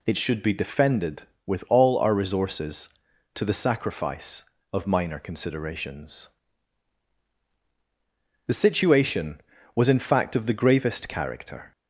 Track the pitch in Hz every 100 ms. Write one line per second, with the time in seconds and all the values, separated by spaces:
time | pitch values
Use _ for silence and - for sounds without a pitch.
0 | - 101 - 113 107 95 - - 139 123
1 | 85 76 - _ - 92 - 123 131 127
2 | 107 101 95 95 95 - 76 73 - _
3 | _ _ _ - 107 104 131 110 - -
4 | 73 69 - - _ _ _ 98 98 92
5 | 87 76 - 80 87 78 78 82 - 69
6 | 78 - - _ _ _ _ _ _ _
7 | _ _ _ _ _ _ _ _ _ _
8 | _ _ _ _ - 123 208 - 180 139
9 | 135 - 78 76 _ _ _ - 120 131
10 | - 131 - 123 110 107 127 131 123 -
11 | - - 69 60 - 64 - _